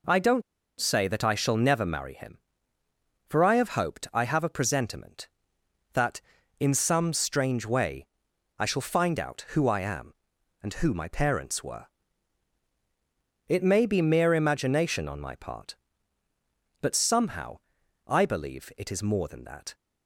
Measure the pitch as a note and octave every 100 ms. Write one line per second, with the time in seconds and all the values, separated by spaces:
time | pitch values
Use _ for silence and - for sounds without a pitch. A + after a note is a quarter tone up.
0 | - F#3 G#3 B3 - _ _ - - A2
1 | G2 G#2+ A2+ G#2+ - A2+ B2+ B2+ F#2 D2
2 | C2+ C2+ - - _ _ _ _ _ _
3 | _ _ _ D3+ F3+ A#3+ A#3+ - E2 -
4 | - A2+ A#2+ D#3 D#3+ - B2+ C#3 A#2 C#2
5 | - - - _ _ _ _ _ _ -
6 | A#2+ - _ _ _ _ C#3 C3+ - E3+
7 | E3+ D#3 - C#3+ C3 B2 A2 B2+ F2+ C2+
8 | - _ _ _ _ - G#2+ C#3+ - F3
9 | F3 D3+ C2 - - D#3 C3 G2+ G2 E2
10 | A#1 _ _ _ _ _ G#2 - E3+ F2+
11 | D#2+ - D3 G#2+ C2+ - C#2 A1+ - _
12 | _ _ _ _ _ _ _ _ _ _
13 | _ _ _ _ _ F3 F#3 G3+ A#3 G3
14 | D#3+ D#3+ E3 E3 D#3 D3 C3 C#3+ E3 -
15 | D2 C#2+ C#2 B1+ - A#1 - - _ _
16 | _ _ _ _ _ _ _ _ - -
17 | - A#3 A3 E2+ A#1+ - _ _ _ _
18 | - D3+ G3 F#2+ C#2+ C2 - - G2+ F#2+
19 | G#2 G#2 D#2 B1 B1 C#2+ - - _ _